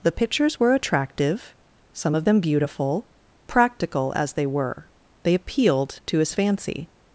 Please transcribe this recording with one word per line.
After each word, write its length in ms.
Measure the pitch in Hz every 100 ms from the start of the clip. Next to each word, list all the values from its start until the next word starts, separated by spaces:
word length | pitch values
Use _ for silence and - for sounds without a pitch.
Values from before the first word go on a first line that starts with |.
The 80 | 175
pictures 480 | - 226 - 302 -
were 140 | 240
attractive, 800 | 262 - 147 135 - 143 202 - _ _ _ _
some 240 | - 160
of 100 | 156
them 160 | 170 214
beautiful, 680 | 165 147 143 - 139 165 - _ _ _ -
practical 640 | 247 240 - 170 143 131 -
as 180 | 147
they 120 | - 139
were. 440 | 139 127 - - _ _ _
They 100 | 170
appealed 680 | 180 - - 226 135 139 - -
to 140 | 160
his 140 | 156
fancy. 580 | - 202 196 - - 165 _ _